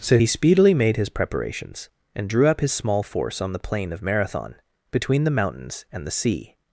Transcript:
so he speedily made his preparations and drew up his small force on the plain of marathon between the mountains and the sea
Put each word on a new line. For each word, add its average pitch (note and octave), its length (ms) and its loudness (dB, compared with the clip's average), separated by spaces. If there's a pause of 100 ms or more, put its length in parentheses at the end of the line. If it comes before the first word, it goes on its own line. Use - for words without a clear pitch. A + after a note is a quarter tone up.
so B2+ 140 6
he A#2 120 6
speedily F#3+ 460 6
made A2 220 2
his G#2 140 -2
preparations - 800 -6 (260)
and G#2 140 -6
drew A#2+ 180 4
up D#3 140 2
his C#3+ 100 0
small G#2 320 -2
force - 380 -4
on F#2+ 100 -4
the F#2 80 -6
plain F#2+ 320 -4
of E2+ 100 -8
marathon F#2+ 540 -4 (380)
between C#3 320 0
the D3 120 2
mountains C2 540 -4
and D2+ 160 -8
the - 100 -6
sea F2 380 -2 (180)